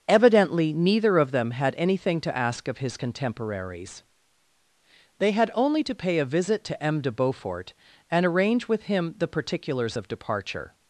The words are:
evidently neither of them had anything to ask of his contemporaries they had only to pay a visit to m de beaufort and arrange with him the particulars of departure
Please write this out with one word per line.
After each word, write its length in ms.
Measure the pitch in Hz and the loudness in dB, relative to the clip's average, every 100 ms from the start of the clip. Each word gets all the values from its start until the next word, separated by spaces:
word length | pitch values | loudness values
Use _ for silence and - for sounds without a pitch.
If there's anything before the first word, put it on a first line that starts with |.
| - | 4
evidently 640 | 208 240 214 175 170 156 | 6 8 8 4 2 0
neither 440 | 156 175 214 214 180 | 2 4 4 4 4
of 140 | 139 | 4
them 200 | 131 117 | 2 0
had 220 | 120 139 135 | 0 -2 0
anything 420 | 175 190 196 165 | 0 0 0 -2
to 160 | 160 127 | -2 -2
ask 300 | 120 120 - | -2 -2 -8
of 120 | 127 | -6
his 180 | 127 | -6
contemporaries 1080 | - 123 - 131 110 110 98 92 87 95 - _ _ _ _ _ _ _ _ _ _ _ _ | -4 -8 -4 -6 -4 -6 -6 -8 -10 -14 -18 _ _ _ _ _ _ _ _ _ _ _ _
they 140 | 202 | 0
had 180 | 208 226 | 2 0
only 300 | 220 277 311 | 2 0 0
to 100 | - | -2
pay 260 | 254 185 165 | -4 -2 0
a 60 | |
visit 400 | 135 160 180 214 | 0 -2 0 -4
to 180 | - 151 | -4 -4
m 180 | 151 151 | -2 -2
de 100 | 131 | -4
beaufort 600 | 117 131 127 98 87 - _ _ _ _ | -2 -2 -2 -8 -8 -12 _ _ _ _
and 140 | 170 | 0
arrange 440 | 180 175 202 240 - | 2 2 0 0 -2
with 140 | 220 | -4
him 320 | - 196 165 - | 0 -2 -2 -4
the 100 | 165 | -4
particulars 720 | 160 - 175 - 131 113 117 | -4 -4 -6 -4 -4 -4 -6
of 120 | 101 | -8
departure 680 | 110 - 104 - 80 60 _ | -10 -6 -6 -6 -12 -12 _